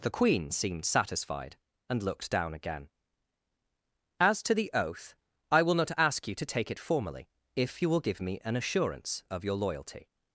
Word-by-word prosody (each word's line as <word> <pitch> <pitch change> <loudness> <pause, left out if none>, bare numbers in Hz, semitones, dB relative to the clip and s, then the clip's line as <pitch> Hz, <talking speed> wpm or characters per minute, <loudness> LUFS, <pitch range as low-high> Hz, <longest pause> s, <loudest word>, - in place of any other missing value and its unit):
The - - 0
Queen 100 - +3
seemed 90 -6 -1
satisfied, 70 -2 0 0.3
and 125 -2 -1
looked 95 -2 -4
down 80 -1 0
again. 75 -2 -8 1.3
"As 200 +4 +6
to 225 - +4
the 220 -1 0
oath, - - -2 0.3
I 155 +2 +8
will 175 +1 +4
not 165 -2 +2
ask 155 -7 +3
you 100 - -4
to - - -4
take - - -2
it - - -5
formally, - - -3 0.3
if 125 +6 -1
you 175 - +3
will 170 +1 +4
give 105 - -3
me 95 +1 -5
an 110 +2 -2
assurance 125 - -1
of - - -6
your 100 0 -1
loyalty." 95 -9 -5
105 Hz, 180 wpm, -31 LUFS, -, 1.3 s, I